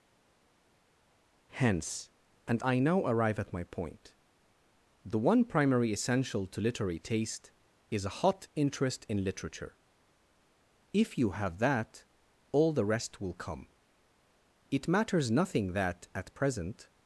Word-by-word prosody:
Hence 105 -11 0 0.4
and 115 -1 +1
I 125 0 +3
now 170 +8 +4
arrive 115 -3 +2
at 100 - -5
my 90 -2 -4
point - - -10 0.9
the 110 - -1
one 235 - +6
primary 135 - +3
essential 120 -1 0
to 100 +3 -8
literary 100 -7 -1
taste 110 +2 -4 0.4
is 105 -2 -2
a 95 - -5
hot 190 +2 +2
interest 135 -3 0
in 100 -3 -1
literature. 95 0 -7 1.2
If 220 +2 +2
you 120 -8 +3
have 100 -4 -4
that, - - +1 0.5
all 155 +3 +5
the 130 - +2
rest 110 +1 -1
will 90 -3 -5
come. 90 - -10 1.0
It 135 +2 -1
matters 180 - +3
nothing 115 - +2
that 90 -2 -2
at 95 -1 -9
present 135 -12 -3
115 Hz, 125 wpm, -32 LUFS, 100-140 Hz, 1.2 s, one